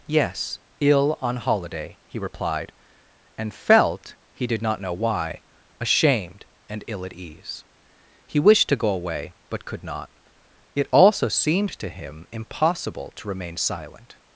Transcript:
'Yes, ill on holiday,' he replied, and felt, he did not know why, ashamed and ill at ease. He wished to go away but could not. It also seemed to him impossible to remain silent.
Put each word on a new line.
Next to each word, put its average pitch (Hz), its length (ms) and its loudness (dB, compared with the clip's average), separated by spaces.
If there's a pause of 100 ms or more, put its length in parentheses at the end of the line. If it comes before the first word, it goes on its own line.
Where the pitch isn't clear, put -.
'Yes, 139 500 -2 (220)
ill 143 420 4
on 123 140 -2
holiday,' 87 720 -2
he - 100 -10
replied, 85 540 -4 (680)
and 110 160 -6
felt, 120 640 2 (180)
he 127 140 -4
did 113 120 0
not 107 220 -2
know 92 120 -4
why, 92 480 -2 (380)
ashamed 117 680 0 (220)
and 104 200 -8
ill 95 180 -6
at 90 80 -8
ease. 85 500 -12 (640)
He - 140 0
wished 202 300 6
to 143 60 4
go 110 140 0
away 85 440 -4 (180)
but 110 120 -6
could 87 200 -10
not. 78 260 -8 (640)
It 143 180 0
also 160 360 6
seemed 175 500 -2
to 95 120 -6
him 78 420 -10
impossible 110 840 -2
to - 100 -10
remain 90 300 -6
silent. 85 580 -6 (200)